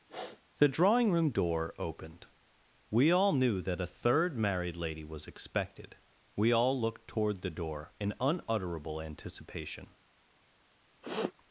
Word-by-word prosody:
The 145 - +8
drawing 205 - +5
room 165 -3 +3
door 85 - 0
opened. 80 +2 -8 0.6
We 130 +9 +5
all 190 +3 +5
knew 125 -8 +3
that 90 -1 -2
a 90 0 -4
third 145 - +2
married 90 -5 0
lady 80 -2 -4
was 75 -1 -7
expected; - - -5 0.4
we 110 +3 +4
all 125 +3 +4
looked 115 -1 -3
toward 105 -4 -1
the 95 - -3
door 80 -2 -6
in 100 0 -1
unutterable 90 - -1
anticipation. 80 -1 -8
105 Hz, 125 wpm, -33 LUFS, 85-130 Hz, 0.6 s, The